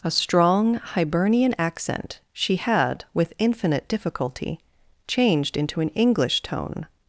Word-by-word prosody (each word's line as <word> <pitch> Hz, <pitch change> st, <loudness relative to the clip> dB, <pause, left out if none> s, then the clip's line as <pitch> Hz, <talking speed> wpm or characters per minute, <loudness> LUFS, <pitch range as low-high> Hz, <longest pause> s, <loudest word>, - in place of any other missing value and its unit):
A 165 Hz, -, -1 dB
strong, 180 Hz, +7 st, +4 dB
Hibernian 210 Hz, +6 st, +1 dB
accent, 165 Hz, 0 st, -4 dB
she 190 Hz, -, 0 dB
had, 220 Hz, +4 st, 0 dB
with 170 Hz, 0 st, 0 dB
infinite 215 Hz, -, 0 dB
difficulty, 165 Hz, -, -5 dB, 0.5 s
changed 160 Hz, -, +2 dB
into 150 Hz, +2 st, -2 dB
an 155 Hz, -, -1 dB
English 235 Hz, +1 st, +2 dB
tone. -, -, -7 dB
180 Hz, 120 wpm, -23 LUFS, 165-225 Hz, 0.5 s, strong